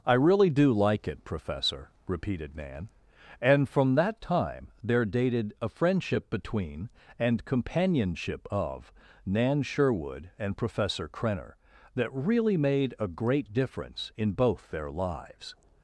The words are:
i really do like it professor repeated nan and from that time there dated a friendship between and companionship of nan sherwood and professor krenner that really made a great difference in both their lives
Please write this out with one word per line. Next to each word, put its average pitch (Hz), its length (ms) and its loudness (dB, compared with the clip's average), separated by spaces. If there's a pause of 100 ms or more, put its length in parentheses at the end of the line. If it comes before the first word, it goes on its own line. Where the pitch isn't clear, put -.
i 127 100 2
really 180 360 6
do 143 240 6
like 104 340 2
it - 180 -8
professor - 640 -6 (160)
repeated 82 480 -6
nan 76 340 -10 (500)
and 139 300 6
from 131 240 4
that 175 260 2
time 90 520 -4 (120)
there 117 220 2
dated 117 560 0
a 113 80 -4
friendship 170 600 0
between 87 580 -4 (300)
and 117 260 2
companionship 131 1040 0
of 71 440 -4 (320)
nan 123 360 2
sherwood 87 760 -2
and 101 160 -4
professor 98 540 -4
krenner 95 460 -6 (400)
that 120 180 -2
really 208 460 0
made 139 400 2
a 107 80 -2
great 113 480 -2
difference 107 640 -4
in 107 140 0
both 104 380 0
their 76 220 -8
lives 85 640 -8 (280)